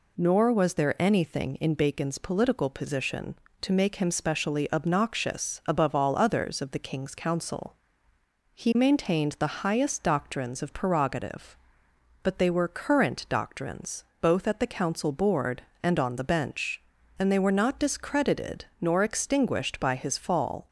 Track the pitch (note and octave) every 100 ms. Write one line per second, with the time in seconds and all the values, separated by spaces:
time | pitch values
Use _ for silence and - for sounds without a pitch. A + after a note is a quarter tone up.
0 | _ - F3 F#3+ A#3 A3 F3+ - D3 -
1 | F3+ G#3 D#3+ C#3+ D3+ D#3 D#3+ D3+ D3 C#3
2 | C#3 - - F#3 B3+ - C3+ - C3 C#3
3 | - - - - _ _ - F#3+ G3 -
4 | F3 - D#3+ D#3 D#3+ D3 C#3+ D#3 E3 F3+
5 | A3+ - - - - - - D#3 D#3 C#3+
6 | C#3 C3+ A3 C3 - - C3+ - - C3+
7 | C3+ - E3 E3+ - - - _ _ _
8 | _ _ _ _ _ - A#3 A#3 C4 C#4+
9 | - D#3+ D3 - D3+ - G3 A3+ C#4+ -
10 | F3+ D3 - C#3 B2 B2+ D3 - F#3+ E3
11 | C3+ B2 G2+ - - - _ _ _ _
12 | _ _ F#3+ F#3 F3+ F3 F3 - - C#4+
13 | D#3+ - - A#2+ - - C3+ - - -
14 | _ _ E3 F#3 A3 G#3 D#3+ - F3 E3
15 | D#3 C#3 G3+ E3 B2 B2 - _ F3 D#3+
16 | B2+ B2 C3 E3+ C#3 - - - _ _
17 | _ - G3 G3 F#3+ G3 A#3 - D4 -
18 | - C#4+ C#4 - - - - _ F3 F3
19 | A3 - - C#4 A#3 G#2+ - - C3+ C3
20 | C#3+ - - E3+ B2 - -